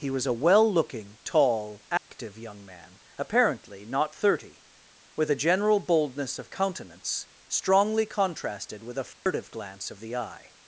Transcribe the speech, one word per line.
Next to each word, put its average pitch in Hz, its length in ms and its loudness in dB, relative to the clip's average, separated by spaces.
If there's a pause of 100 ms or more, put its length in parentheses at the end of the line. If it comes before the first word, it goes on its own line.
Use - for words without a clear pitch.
He 143 80 -4
was 131 160 -2
a 120 160 0
well 196 260 8
looking, 123 560 -2
tall, 110 680 2
active 117 440 -6
young 104 300 -14
man, 90 320 -18 (220)
apparently 139 680 0
not 135 300 -2
thirty, 151 480 0 (520)
with 151 140 0
a 147 60 4
general 190 440 2
boldness 143 600 0
of 120 120 -14
countenance 120 760 -6 (240)
strongly 214 560 2
contrasted 120 760 -4
with 120 160 -8
a 131 60 -4
furtive 147 480 -4
glance 98 400 -10
of 101 80 -14
the 113 160 -8
eye. 98 380 -8 (160)